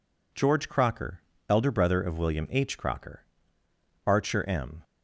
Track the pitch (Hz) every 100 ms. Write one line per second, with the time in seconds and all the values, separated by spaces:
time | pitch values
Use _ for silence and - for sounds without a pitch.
0 | _ _ _ - 139 151 - - 123 -
1 | - 87 _ _ - 107 135 107 90 90
2 | 90 82 82 76 78 135 135 - 71 62
3 | - - _ _ _ _ _ _ _ _
4 | - 104 - 107 95 87 64 80 _ _